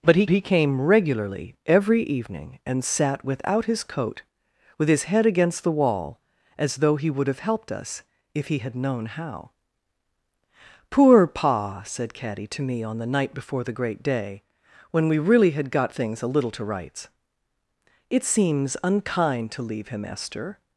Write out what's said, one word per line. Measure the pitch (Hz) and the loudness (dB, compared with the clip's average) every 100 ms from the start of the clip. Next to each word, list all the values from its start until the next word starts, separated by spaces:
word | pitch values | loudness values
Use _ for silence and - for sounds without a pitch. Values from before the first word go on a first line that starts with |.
But | - | 6
he | 170 202 | 4 4
he | 196 | 2
came | - 185 147 131 | 2 2 2 2
regularly | 147 220 160 117 101 98 101 - - | 4 4 4 -2 -4 -8 -12 -10 2
every | 180 202 226 | 4 4 0
evening | - 135 107 85 76 - | 0 -4 -6 -12 -12 -14
and | - 127 | -4 -4
sat | - - 143 135 | -2 0 0 0
without | 131 135 - 208 | -4 -4 -2 -2
his | 226 226 | 0 -4
coat, | - - 113 - _ _ _ _ _ - | -4 -4 -4 -6 _ _ _ _ _ -2
with | 151 | 2
his | 151 | 2
head | - 214 220 | 2 2 4
against | 180 175 - | 4 2 0
the | 175 | -2
wall, | 151 135 98 73 - _ _ _ - | 2 0 0 -6 -14 _ _ _ -6
as | 147 - | -6 0
though | 151 151 | 2 2
he | 156 | -2
would | 139 139 | -2 -2
have | 131 | -2
helped | 190 220 - | -4 -4 -4
us | - - - _ _ _ | -10 -10 -14 _ _ _
if | 151 - | -8 -4
he | 147 | -4
had | 127 120 | -4 -6
known | 135 123 110 | -4 -4 -6
how. | 151 165 95 - _ _ _ _ _ _ _ _ _ _ _ - - _ | -8 -10 -12 -16 _ _ _ _ _ _ _ _ _ _ _ -20 -20 _
"Poor | - 269 240 170 | 6 10 10 6
Pa!" | - 151 117 101 98 | 2 0 0 -2 -8
said | 107 - 117 | -12 -8 -8
Caddy | - 117 101 104 | -8 -10 -10 -10
to | - | -6
me | 131 120 | -6 -4
on | 110 113 | -6 -6
the | 117 | -2
night | 139 135 | -2 -2
before | 135 - 135 | -8 -8 -6
the | 123 | -6
great | 113 120 104 | -4 -6 -4
day, | 143 123 101 101 _ _ _ - _ | -4 -4 -6 -14 _ _ _ -20 _
when | 165 160 | 0 2
we | 156 | 2
really | 160 240 185 | 4 6 6
had | 143 135 | 2 -2
got | 147 127 | 0 -2
things | - 113 110 | -2 -4 -4
a | 123 | -2
little | 143 120 | 0 -2
to | - | -6
rights. | 107 98 80 - - _ _ _ _ _ _ _ _ _ _ | -6 -8 -10 -16 -20 _ _ _ _ _ _ _ _ _ _
"It | 247 | -2
seems | - - 180 147 139 - | 0 0 2 2 -2 -2
unkind | 180 202 - - 160 123 113 | 0 -2 -2 -2 0 0 -6
to | - | -8
leave | 113 107 104 | -8 -8 -8
him, | 104 | -8
Esther. | 104 107 - 104 156 202 _ | -8 -10 -10 -10 -12 -14 _